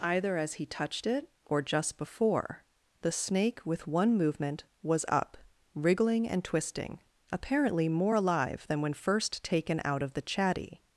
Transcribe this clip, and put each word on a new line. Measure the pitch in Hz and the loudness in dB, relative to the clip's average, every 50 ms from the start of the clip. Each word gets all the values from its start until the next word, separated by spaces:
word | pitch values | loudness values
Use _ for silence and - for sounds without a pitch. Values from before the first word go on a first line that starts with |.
Either | - 170 175 185 185 196 185 | 0 0 0 0 2 0 0
as | 165 156 151 - | 0 -2 -2 -4
he | - 151 | -6 -8
touched | - - - 156 147 - - - | -8 -4 -6 -4 -4 -4 -4 -2
it, | 220 240 285 302 - _ _ _ | 0 0 -2 -4 -8 _ _ _
or | - 151 147 | 0 0 0
just | 143 - - 151 151 - - | 0 2 0 0 0 -2 -6
before, | - 151 - - - 226 220 185 127 - - - - _ _ _ _ _ _ _ _ | -6 -10 -10 -2 0 2 2 2 2 -2 -4 -10 -12 _ _ _ _ _ _ _ _
the | - 170 | -2 -2
snake | 165 - - - 190 190 208 233 - - - | -2 -2 -2 0 2 2 2 2 0 -4 -4
with | 160 165 - - | -4 -4 -4 -2
one | 156 147 175 190 233 233 | -2 2 4 4 4 4
movement | 202 165 151 151 - 151 143 147 156 - _ _ _ | 4 4 2 2 0 -4 -4 -4 -6 -10 _ _ _
was | - 156 165 160 - - | 0 0 0 0 2 2
up, | - 143 - - - - - - _ _ _ _ _ | 2 2 2 -2 -10 -20 -20 -20 _ _ _ _ _
wriggling | 156 147 170 185 190 226 226 226 226 226 | 0 4 4 4 4 4 2 2 0 0
and | - - 185 | 0 -2 -2
twisting, | - - - 156 - - - - - - - - _ _ _ _ _ _ - | -2 0 -2 0 0 -2 -6 -8 -8 -8 -10 -14 _ _ _ _ _ _ -6
apparently | - - - 269 294 285 233 180 165 160 160 | -6 -2 -2 0 2 2 2 2 2 2 2
more | 160 165 185 208 226 | 2 2 2 2 2
alive | 214 196 185 175 156 131 - - - - | 2 2 2 2 2 0 -2 -4 -8 -4
than | - 156 147 | -4 -2 -2
when | 147 147 147 | 0 -2 -4
first | - - 185 196 214 - - - - - | -2 0 0 0 2 0 -2 -6 -8 -4
taken | - 185 165 - - 165 160 - | -2 -2 0 0 0 -2 -2 -2
out | 143 143 139 139 | -2 -2 -2 -4
of | 135 - | -4 -4
the | 147 | -6
chatty. | - - - - 196 185 175 - - - - - _ _ _ | -6 -4 -2 0 2 2 0 -2 -6 -10 -14 -20 _ _ _